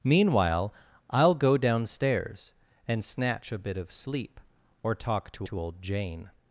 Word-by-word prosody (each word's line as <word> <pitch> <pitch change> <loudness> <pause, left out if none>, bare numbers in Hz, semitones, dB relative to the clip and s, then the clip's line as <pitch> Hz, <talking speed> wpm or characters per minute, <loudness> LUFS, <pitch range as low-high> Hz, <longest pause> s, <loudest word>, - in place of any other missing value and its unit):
Meanwhile 105 - +4 0.4
I'll 165 +7 +7
go 140 -2 +5
downstairs 115 -2 0 0.3
and 115 -2 -1
snatch 125 +2 -2
a 110 - -5
bit 95 0 -6
of 90 -1 -8
sleep, 135 -6 -6 0.4
or - - -1
talk - - -3
to - - -8
to - - -7
old 85 +2 -7
Jane." 95 -4 -6
115 Hz, 150 wpm, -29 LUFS, 95-135 Hz, 0.4 s, I'll